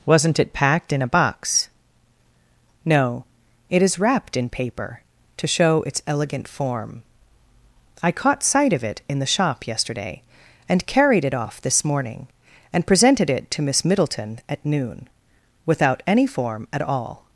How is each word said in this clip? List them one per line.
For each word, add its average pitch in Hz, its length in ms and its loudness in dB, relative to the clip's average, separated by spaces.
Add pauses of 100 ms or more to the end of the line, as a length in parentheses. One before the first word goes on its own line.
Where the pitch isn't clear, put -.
"Wasn't 156 340 4
it - 140 0
packed 147 380 0
in 139 100 0
a 127 60 0
box?" - 600 0 (1120)
"No, 131 420 2 (440)
it 180 120 4
is 185 180 2
wrapped 226 360 0
in 123 140 -2
paper, 123 520 -8 (360)
to - 100 -6
show 160 360 4
its - 240 -6
elegant 147 400 -4
form. 120 560 -8 (1000)
I 175 80 2
caught 269 320 -2
sight 277 300 2
of 123 100 -2
it 107 240 -6
in 139 120 -4
the 135 60 -2
shop 160 420 -2
yesterday 110 560 -6 (440)
and 180 200 0
carried 262 380 4
it 135 80 -2
off 117 280 -8
this - 240 0
morning, 139 420 -4 (460)
and 170 140 0
presented 202 420 6
it - 220 -2
to - 100 -4
Miss 139 240 -2
Middleton 131 640 0
at - 160 -8
noon, 143 420 -4 (580)
without 147 420 2
any 233 180 4
form 117 480 -6
at 143 80 -4
all." - 420 -4 (120)